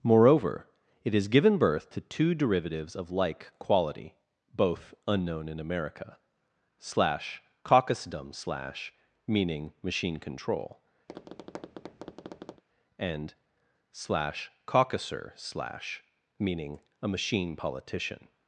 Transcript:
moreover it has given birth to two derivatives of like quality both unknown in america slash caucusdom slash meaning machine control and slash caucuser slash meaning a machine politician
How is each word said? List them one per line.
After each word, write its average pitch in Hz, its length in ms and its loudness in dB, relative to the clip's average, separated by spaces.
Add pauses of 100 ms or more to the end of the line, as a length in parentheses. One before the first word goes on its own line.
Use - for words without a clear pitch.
moreover 113 640 6 (360)
it 107 100 0
has 101 140 2
given 160 320 6
birth 80 320 2
to - 100 -8
two 165 320 0
derivatives 85 640 -2
of 87 160 -8
like 90 480 -2
quality 87 560 0 (360)
both 90 440 0 (120)
unknown 85 400 0
in 78 120 -8
america 80 580 -6 (640)
slash - 640 -2 (200)
caucusdom 85 720 2
slash - 600 -8 (340)
meaning 85 440 0 (120)
machine 87 340 -4
control 73 600 -8 (2250)
and 78 380 -6 (560)
slash - 640 -4 (160)
caucuser - 680 0
slash - 720 -10 (340)
meaning 82 440 -4 (200)
a 107 60 -4
machine 92 480 -2
politician - 720 -8 (200)